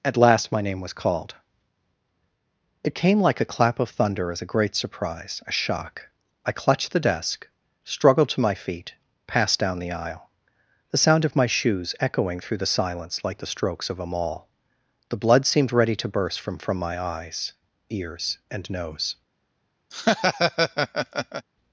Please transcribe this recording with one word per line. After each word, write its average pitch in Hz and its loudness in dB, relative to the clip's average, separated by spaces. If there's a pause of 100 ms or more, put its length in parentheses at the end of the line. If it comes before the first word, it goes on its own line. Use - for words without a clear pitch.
At 127 0
last, 120 8
my 107 -2
name 95 -2
was 90 -10
called: 87 -2 (1500)
it 156 0
came 202 4
like 160 4
a - 0
clap 120 2
of 120 0
thunder 95 0
as 87 -6
a 90 -8
great 107 0
surprise, - -6
a - -8
shock. - -6 (340)
I - -2
clutched - 2
the 151 -2
desk, 87 -2 (360)
struggled - 4
to 120 0
my 101 0
feet, - -10 (320)
passed - 0
down 92 -2
the 87 -6
aisle, 82 -10 (580)
the - 0
sound 160 6
of 151 -2
my 131 6
shoes 98 0
echoing 95 -2
through 107 -6
the 95 -2
silence 87 -4
like 95 -6
the - -10
strokes - -4
of 90 -6
a 87 -6
maul. 85 -4 (600)
The 104 -6
blood 120 6
seemed 139 2
ready 113 4
to - -6
burst 98 -2
from 98 -8
from 98 -4
my 87 -4
eyes, 85 -6 (360)
ears 85 -6 (100)
and 98 -8
nose. 85 -6 (2500)